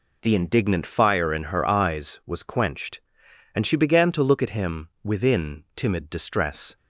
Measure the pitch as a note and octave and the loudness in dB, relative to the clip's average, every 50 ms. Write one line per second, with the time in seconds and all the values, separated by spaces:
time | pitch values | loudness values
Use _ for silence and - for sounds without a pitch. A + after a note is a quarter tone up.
0 | _ _ _ _ - A#2 A2 F#2+ F2 E2+ - A#2 G2 G2+ G2 E2 D2+ - - - | _ _ _ _ 2 2 4 4 2 4 2 2 4 4 0 0 -2 -4 0 2
1 | A2+ G#2 G2+ F2+ E2+ D#2+ D#2 D#2 D#2 D2+ F#2 F2+ C2 - G#2 G2+ G2 F2 D#2 D#2 | 2 4 4 2 0 0 0 -2 -4 -4 -2 -2 0 2 2 2 2 0 -2 -2
2 | D2 - - - _ - E2+ - - - - B2+ A2 E2+ C#2+ - - - - - | -4 -6 -6 -6 _ -8 -8 -8 -8 -6 -2 -2 -2 -2 -4 -8 -12 -12 -12 -16
3 | _ _ _ _ _ - - - _ _ _ G#2+ A2 - - D3 D#3 C#3+ D#3+ E3 | _ _ _ _ _ -20 -20 -20 _ _ _ -2 0 0 2 0 2 4 4 4
4 | E3+ F3 E3 D3+ C#3 C3 C#3 - C3 - - A2 F#2+ F2 E2 D#2+ D#2 - _ _ | 4 4 2 0 2 2 2 2 0 -4 -2 -4 -4 -2 -4 -6 -8 -14 _ _
5 | - G2+ G#2+ F#2+ A2+ C3 B2 F#2+ D#2+ D2+ D2 D2+ _ _ _ - - A2+ F#2 E2 | -4 -4 -2 0 2 2 2 2 0 -4 -8 -12 _ _ _ -4 -2 -2 -2 -2
6 | C#2+ D2 - E2+ - - - G#2+ D#2+ D2 - - - - - _ _ | -4 -6 -6 -6 -6 -2 0 0 0 0 -2 -4 -4 -4 -6 _ _